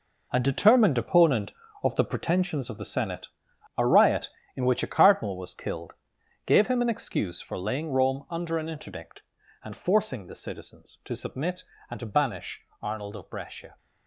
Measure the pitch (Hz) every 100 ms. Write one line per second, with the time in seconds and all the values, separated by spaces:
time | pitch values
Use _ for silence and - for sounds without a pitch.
0 | _ _ _ 127 127 135 208 247 208 120
1 | - 175 165 120 101 _ - - 131 -
2 | 120 117 - 185 180 147 123 107 98 -
3 | 107 90 - _ _ _ _ - 120 175
4 | 190 98 - _ _ - 127 123 117 -
5 | 185 202 104 92 90 - 110 85 82 -
6 | _ _ _ _ - 151 208 247 240 226
7 | - 156 98 - - 98 98 135 160 135
8 | 131 135 - 170 165 165 156 156 - 85
9 | 80 - _ _ _ _ 107 98 - 202
10 | - 117 90 - - 87 - 85 - -
11 | - 120 107 127 160 180 - _ - 113
12 | 113 139 135 92 - - _ _ 107 107
13 | 104 104 - 104 90 - 82 - _ _